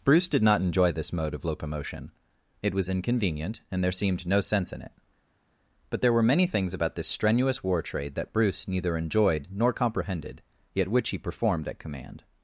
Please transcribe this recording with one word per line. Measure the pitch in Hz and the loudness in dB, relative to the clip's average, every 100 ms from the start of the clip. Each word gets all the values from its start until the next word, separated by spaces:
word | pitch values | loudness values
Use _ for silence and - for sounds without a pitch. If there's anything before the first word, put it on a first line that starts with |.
Bruce | - 160 - | 6 4 4
did | 139 | 4
not | 107 104 | 4 4
enjoy | 90 87 90 | 2 4 2
this | 80 78 | 2 -4
mode | 87 78 | -2 -2
of | 73 | -2
locomotion. | 80 78 78 76 73 80 69 _ _ _ _ _ | -4 -4 -4 -6 -6 -10 -12 _ _ _ _ _
It | 104 | -2
was | 95 90 | 0 0
inconvenient, | 92 104 123 98 76 82 - _ | -2 0 0 0 -2 -6 -8 _
and | 92 | -2
there | 92 | 0
seemed | - 101 90 | 0 0 0
no | 87 101 | 2 0
sense | - 104 92 | 2 0 -2
in | - | -8
it; | - _ _ _ _ _ _ _ _ _ _ | -12 _ _ _ _ _ _ _ _ _ _
but | 110 | 0
there | 123 | 2
were | 117 | 4
many | 113 160 180 | 4 4 2
things | 104 92 | 0 -2
about | 85 82 - | -2 -2 -2
this | 80 | -6
strenuous | - 107 117 131 127 | 0 2 2 0 -2
war | 95 90 | -2 -2
trade | - 76 71 | -2 -6 -4
that | 73 - | -6 -4
Bruce | 110 107 - - | 0 0 0 -4
neither | 92 85 82 | -2 0 -2
enjoyed | 82 107 104 78 78 | 0 2 2 2 -4
nor | 98 120 | -2 -2
comprehended, | - 120 101 87 87 69 67 _ _ _ | 0 -2 -2 -4 -6 -6 -14 _ _ _
yet | 98 90 | -2 0
which | 120 - | 0 -2
he | 90 | -6
performed | - - 113 85 - | -8 -2 -2 -2 -4
at | - | -8
command. | 78 71 113 50 _ _ | -10 -10 -10 -16 _ _